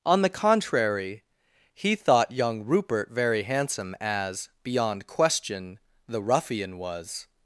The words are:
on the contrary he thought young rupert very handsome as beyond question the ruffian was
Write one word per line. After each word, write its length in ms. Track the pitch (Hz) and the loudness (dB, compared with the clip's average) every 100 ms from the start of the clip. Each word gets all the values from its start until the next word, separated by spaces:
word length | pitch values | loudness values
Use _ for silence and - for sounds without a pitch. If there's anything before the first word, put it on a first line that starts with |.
on 160 | - 190 | 4 4
the 80 | 190 | 4
contrary 920 | - 208 220 - 131 110 101 95 107 _ _ _ _ _ | 2 2 2 2 0 2 0 -4 -10 _ _ _ _ _
he 220 | - 196 | -4 -2
thought 360 | 214 - 123 113 | 2 6 6 4
young 340 | 127 117 110 | 0 -2 -2
rupert 440 | 107 185 196 110 101 | 0 0 2 -2 -2
very 320 | 117 120 110 | -2 0 0
handsome 520 | 104 135 143 - 95 92 | 0 -2 -2 -4 -8 -6
as 500 | 107 104 95 92 - _ | -4 -2 -4 -8 -14 _
beyond 440 | 123 123 113 101 - | -4 -2 -2 -4 -8
question 720 | - 160 - - 98 92 95 _ _ - | 2 2 2 -4 -8 -10 -16 _ _ -8
the 140 | 113 | -6
ruffian 560 | 101 135 - 113 95 90 | 2 0 0 -6 -6 -6
was 500 | 90 85 82 - - _ | -8 -8 -10 -12 -14 _